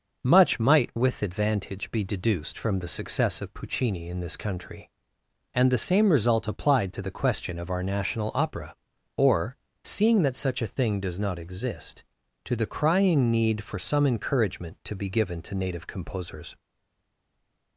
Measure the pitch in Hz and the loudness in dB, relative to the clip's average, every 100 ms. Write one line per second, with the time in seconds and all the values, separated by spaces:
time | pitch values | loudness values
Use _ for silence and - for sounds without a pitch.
0 | _ _ 123 180 185 - 113 151 - 117 | _ _ 4 6 6 4 4 4 2 0
1 | 127 - 98 90 107 107 - 95 - 113 | 0 0 -4 0 0 0 -4 -10 -4 -4
2 | 95 98 113 92 76 - 113 98 - - | -2 0 0 0 -4 -4 -2 -2 0 -4
3 | 95 - 110 - 98 - - - 120 92 | -2 0 2 0 -4 -8 -8 -2 -2 -2
4 | 85 90 85 - 107 90 - - - _ | -4 -4 -2 -2 -2 -4 -8 -14 -16 _
5 | _ _ _ _ _ 123 127 123 - 185 | _ _ _ _ _ 2 2 4 2 4
6 | 214 143 110 113 - - - 135 95 - | 4 4 4 2 0 -2 2 2 0 -4
7 | 95 - 131 - - 85 87 90 92 101 | -8 -2 0 0 -4 -6 -4 -2 0 -2
8 | 98 113 107 - 156 82 78 - _ _ | -2 -2 -2 -2 -2 -4 -10 -14 _ _
9 | _ - 135 90 98 - _ _ - - | _ 2 2 4 -2 -8 _ _ -4 2
10 | 220 226 147 123 135 - 117 - 117 101 | 4 4 2 0 -2 -2 -4 0 0 0
11 | 95 87 101 90 87 92 123 82 - - | -2 -2 -2 -4 -6 -4 -4 -4 -10 -10
12 | _ _ _ _ - 113 110 - 151 185 | _ _ _ _ -6 -2 -2 0 2 4
13 | 196 156 120 117 113 107 - 95 - 147 | 4 4 4 4 2 0 -4 -4 0 2
14 | 143 117 - 135 104 - 85 - - 98 | 2 2 0 0 0 -2 -10 -10 -10 -4
15 | 98 104 92 85 - 98 92 85 - 95 | -2 0 0 -2 -4 -2 -2 -4 -8 -8
16 | 85 92 90 78 - - _ _ _ _ | -6 -6 -6 -10 -12 -16 _ _ _ _
17 | _ _ _ _ _ _ _ | _ _ _ _ _ _ _